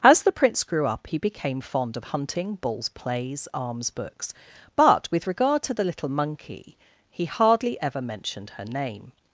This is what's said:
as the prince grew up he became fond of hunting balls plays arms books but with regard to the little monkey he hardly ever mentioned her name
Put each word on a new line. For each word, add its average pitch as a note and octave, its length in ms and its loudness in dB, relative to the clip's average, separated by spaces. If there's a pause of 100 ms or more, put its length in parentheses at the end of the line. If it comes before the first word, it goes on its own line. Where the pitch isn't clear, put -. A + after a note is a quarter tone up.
as B3 200 10
the - 80 4
prince - 320 2
grew D3+ 240 0
up A2 200 -4
he D#3+ 100 -4
became C#3+ 440 -4
fond B2 340 -4
of A#2 100 -8
hunting F3 500 -4
balls A#2 340 -4
plays B2+ 640 -6
arms A#2+ 380 -6
books - 420 -10 (420)
but - 360 6
with E3+ 160 0
regard B3 380 0
to B3+ 100 -4
the G#3 100 0
little E3 240 -4
monkey D3 680 -6 (340)
he F3 160 -4
hardly A3+ 560 2
ever C#3 180 -2
mentioned G#2+ 560 -8
her G2+ 80 -10
name A#2+ 480 -6 (220)